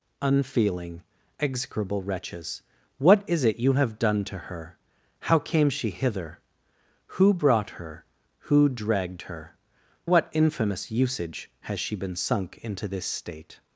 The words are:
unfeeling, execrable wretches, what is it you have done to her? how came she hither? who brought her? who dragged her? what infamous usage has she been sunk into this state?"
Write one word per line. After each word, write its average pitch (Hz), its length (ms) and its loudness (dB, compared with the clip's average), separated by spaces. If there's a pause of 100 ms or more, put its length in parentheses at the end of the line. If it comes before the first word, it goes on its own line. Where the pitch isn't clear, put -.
(200)
unfeeling, 101 800 0 (360)
execrable 110 600 -4
wretches, 92 600 -8 (360)
what 180 300 6
is 170 160 0
it 110 160 2
you 131 140 4
have 123 260 0
done 104 260 2
to 98 120 -8
her? 85 400 -10 (480)
how 170 120 4
came 151 320 2
she 117 220 -2
hither? 98 480 -4 (680)
who 202 280 4
brought 135 380 2
her? 80 340 -12 (400)
who 147 220 6
dragged 104 560 -2
her? 80 320 -12 (480)
what 170 300 2
infamous 143 560 0
usage 117 600 -2 (120)
has 104 180 -4
she - 160 -4
been 92 180 -6
sunk 98 480 -2
into 107 240 -6
this 92 200 -6
state?" - 540 -10 (160)